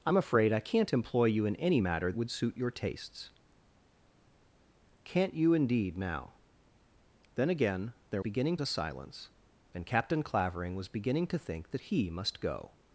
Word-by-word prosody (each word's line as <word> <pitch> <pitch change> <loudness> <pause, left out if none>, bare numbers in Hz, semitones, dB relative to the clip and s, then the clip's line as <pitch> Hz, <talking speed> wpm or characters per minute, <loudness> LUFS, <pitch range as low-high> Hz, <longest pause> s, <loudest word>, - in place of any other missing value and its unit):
"I'm 195 - +5
afraid 115 - +5
I 110 - +3
can't 220 - +2
employ 120 -1 +3
you 110 -1 +3
in 105 0 0
any 175 -4 +4
matter 90 -4 +1
would 115 0 -2
suit 120 -1 -2
your 125 -1 -1
tastes." - - -7 1.7
"Can't 185 0 0
you 165 +1 +5
indeed, 120 - +2
now?" 85 -8 -6 1.0
Then - - +2
again 110 - 0 0.2
there 100 -2 -3
beginning 125 - 0
a 145 - -1
silence, 65 - -5 0.4
and 90 -1 -8
Captain 125 +7 +1
Clavering 90 - -2
was 95 0 -7
beginning 130 +12 -1
to 175 - -1
think 80 - -9
that - - -4
he 90 - 0
must 90 +5 -3
go. - - -6
110 Hz, 160 wpm, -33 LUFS, 90-145 Hz, 1.7 s, I'm